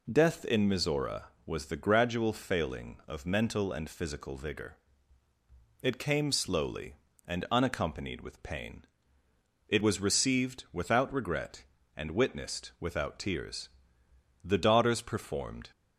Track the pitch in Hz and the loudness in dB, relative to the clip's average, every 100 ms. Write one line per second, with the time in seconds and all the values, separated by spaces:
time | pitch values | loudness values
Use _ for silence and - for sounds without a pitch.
0 | - 117 160 - - 110 101 92 85 71 | 4 4 4 2 0 4 4 4 2 0
1 | 62 53 - _ - 80 - 76 101 107 | 0 -6 -10 _ -6 -6 -4 -2 4 6
2 | 120 117 110 104 - 90 71 62 60 - | 6 2 0 -2 -2 0 0 -4 -10 -16
3 | - 78 90 101 113 107 98 67 78 - | -10 -8 -2 0 2 0 -2 -4 -8 -6
4 | 82 71 - 67 73 62 - - _ _ | -6 -6 -8 -8 -8 -8 -12 -16 _ _
5 | _ _ _ _ _ - _ _ 131 117 | _ _ _ _ _ -20 _ _ -4 -2
6 | 151 147 147 131 - 87 67 50 - - | 0 0 2 0 0 0 0 -4 -10 -16
7 | _ _ - 87 - 123 127 - 87 - | _ _ -6 -4 2 2 2 0 -2 -2
8 | 67 62 64 - - 73 58 - _ _ | -10 -10 -12 -16 -10 -10 -10 -16 _ _
9 | _ _ _ _ _ _ _ 104 107 92 | _ _ _ _ _ _ _ 2 4 2
10 | 98 - 135 127 127 - - 87 - 117 | 2 2 2 0 -2 -6 -10 -8 2 2
11 | 135 135 95 73 57 - - _ _ - | 2 -2 -2 -4 -4 -14 -20 _ _ -10
12 | 78 87 131 - 64 - - _ 82 80 | -4 2 2 0 -10 -10 -12 _ -4 -4
13 | 71 - 104 80 50 - - _ _ _ | -4 -4 -4 -4 -6 -12 -14 _ _ _
14 | _ - _ _ 87 98 107 113 117 117 | _ -20 _ _ 0 4 6 6 6 0
15 | - 110 - 71 58 58 - _ _ | -4 -8 -4 -6 -6 -10 -16 _ _